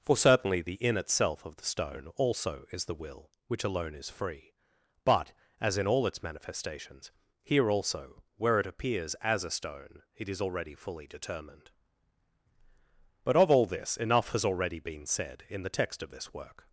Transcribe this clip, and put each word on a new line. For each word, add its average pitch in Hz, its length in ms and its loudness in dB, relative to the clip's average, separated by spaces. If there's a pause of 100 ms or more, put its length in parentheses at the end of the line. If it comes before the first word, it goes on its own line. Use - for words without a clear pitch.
For 139 160 4
certainly 101 440 6
the 87 220 -6
in 120 140 2
itself 85 480 0
of 78 120 -12
the - 80 -18
stone 71 500 -6
also 85 560 -2
is 92 140 -6
the 87 100 -4
will, 73 340 -12 (180)
which - 160 -4
alone 85 300 -2
is 71 160 -12
free; 85 420 -10 (540)
but, 104 280 4 (260)
as 104 180 0
in 98 80 0
all 117 220 2
its - 160 -6
manifestations, 76 880 -10 (320)
here 135 260 2
also, 95 540 -2 (140)
where 110 220 4
it 95 60 0
appears 95 560 -4
as 110 220 0
a 82 80 -6
stone, 71 500 -10 (140)
it 107 120 -10
is 98 140 -4
already 90 320 -4
fully 78 320 -12
determined. 78 640 -12 (1500)
But 127 140 4
of 170 140 8
all 127 160 8
this - 280 -4
enough 117 360 2
has 110 120 0
already 90 360 0
been 76 260 -10
said 71 440 -6
in 98 120 -8
the 90 80 -6
text - 320 -2
of 76 120 -10
this - 220 -14
work. - 400 -16